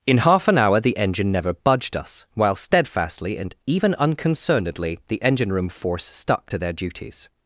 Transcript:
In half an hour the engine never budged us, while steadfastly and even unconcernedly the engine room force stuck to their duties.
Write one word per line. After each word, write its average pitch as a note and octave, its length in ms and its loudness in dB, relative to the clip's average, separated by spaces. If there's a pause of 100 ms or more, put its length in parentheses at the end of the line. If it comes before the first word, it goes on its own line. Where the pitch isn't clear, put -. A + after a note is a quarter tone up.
In B2+ 120 4
half F3 280 4
an G3 100 4
hour G#2+ 220 4
the A#2 180 0
engine G2 340 0
never F2+ 220 0
budged C3 420 0
us, - 380 -8
while G#2 220 2
steadfastly F2+ 840 -2
and F2+ 180 -10 (120)
even F#3 280 2
unconcernedly B2+ 1000 -2 (120)
the - 120 -4
engine B2 300 0
room F#2 180 0
force F2 360 -4
stuck - 460 -4
to - 100 -4
their F2 140 -4
duties. - 560 -10 (160)